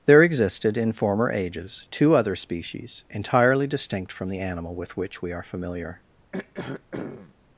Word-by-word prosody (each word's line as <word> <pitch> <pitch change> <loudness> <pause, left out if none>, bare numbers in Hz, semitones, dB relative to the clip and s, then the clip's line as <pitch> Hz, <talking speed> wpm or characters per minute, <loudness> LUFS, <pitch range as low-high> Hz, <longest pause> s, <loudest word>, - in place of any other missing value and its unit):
There 145 +2 +11
existed 120 -8 +3
in 115 -1 0
former 110 +2 +1
ages 90 -2 -5
two 150 +2 +5
other 100 -10 +2
species 85 -1 -7
entirely 125 +6 +3
distinct 105 -9 -1
from 95 - -8
the 95 -1 -6
animal 90 -2 -7
with 90 0 -11
which 90 - -7
we 90 - -6
are 85 0 -8
familiar. 90 -4 -9
100 Hz, 140 wpm, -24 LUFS, 90-120 Hz, -, There